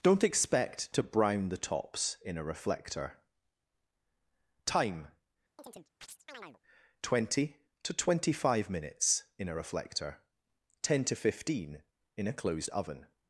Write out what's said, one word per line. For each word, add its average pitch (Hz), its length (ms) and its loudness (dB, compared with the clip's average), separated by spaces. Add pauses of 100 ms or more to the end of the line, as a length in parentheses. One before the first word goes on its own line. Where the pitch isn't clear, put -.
Don't 196 200 8
expect - 680 2
to 135 100 2
brown 101 460 2
the 87 80 -2
tops - 680 -4
in 87 100 -6
a 80 80 -4
reflector. 76 760 -4 (1500)
Time, 92 440 0 (1900)
twenty 131 560 2 (240)
to - 100 -6
twenty 170 400 2
five 113 380 2
minutes - 540 -2 (120)
in 95 120 -6
a 82 80 -4
reflector, - 680 -6 (600)
ten 139 240 2
to 120 100 0
fifteen 90 680 -2 (340)
in 101 100 -2
a 107 60 -2
closed 82 380 -2
oven. 76 380 -6 (220)